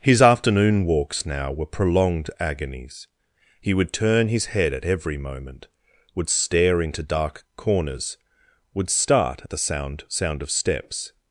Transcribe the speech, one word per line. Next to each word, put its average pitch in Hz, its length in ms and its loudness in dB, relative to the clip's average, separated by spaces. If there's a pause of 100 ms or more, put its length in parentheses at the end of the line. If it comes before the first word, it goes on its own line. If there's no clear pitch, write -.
His 127 180 6
afternoon 107 640 6
walks 78 420 0
now 69 240 -4
were 76 260 -8
prolonged 90 640 2
agonies. 69 680 -8 (540)
He 98 140 0
would 92 180 0
turn 110 360 2
his 113 180 -2
head 82 260 0
at 65 100 -8
every 82 320 -2
moment, 67 520 -12 (480)
would 87 120 -4
stare 87 540 2
into 78 220 -6
dark 78 420 -4 (100)
corners, 82 640 -4 (560)
would 98 160 -4
start 87 540 0
at - 60 -18
the 90 80 -8
sound 71 500 -6
sound 76 360 -4
of 73 80 -10
steps. - 640 -4 (180)